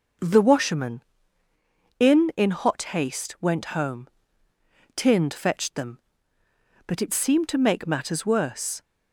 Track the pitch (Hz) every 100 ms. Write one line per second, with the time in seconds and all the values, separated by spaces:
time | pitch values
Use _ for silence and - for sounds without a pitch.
0 | _ _ 175 214 208 277 - 156 127 117
1 | _ _ _ _ _ _ _ _ _ _
2 | 254 302 330 - 202 180 247 - - 180
3 | 135 - - - 175 165 - 170 143 120
4 | 127 _ _ _ _ _ _ _ _ -
5 | 262 208 151 - 190 - - - 123 120
6 | _ _ _ _ _ _ _ _ - 170
7 | 214 - - 302 330 277 247 180 165 143
8 | - 160 208 226 143 - - - _ _
9 | _